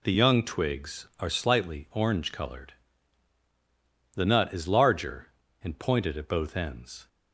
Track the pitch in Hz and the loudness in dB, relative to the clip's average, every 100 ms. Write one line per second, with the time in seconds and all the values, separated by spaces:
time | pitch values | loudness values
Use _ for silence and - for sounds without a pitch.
0 | - 95 127 123 113 - 78 69 71 - | 2 4 6 4 2 -2 -2 -4 -10 -16
1 | - _ 85 - 120 123 90 76 - 107 | -18 _ -4 -2 2 2 0 -10 -8 -2
2 | 110 98 - - 71 65 69 _ _ _ | 0 0 -4 -6 -8 -8 -18 _ _ _
3 | _ _ _ _ _ _ _ _ _ _ | _ _ _ _ _ _ _ _ _ _
4 | _ - 92 117 98 90 80 107 135 87 | _ -2 4 4 2 -4 0 4 4 4
5 | 67 62 - _ _ _ 92 80 - 123 | -4 -10 -18 _ _ _ -10 -6 0 0
6 | 85 76 73 87 78 92 80 60 62 - | 0 -6 -2 -2 -2 -4 -6 -8 -16 -20
7 | - _ _ | -20 _ _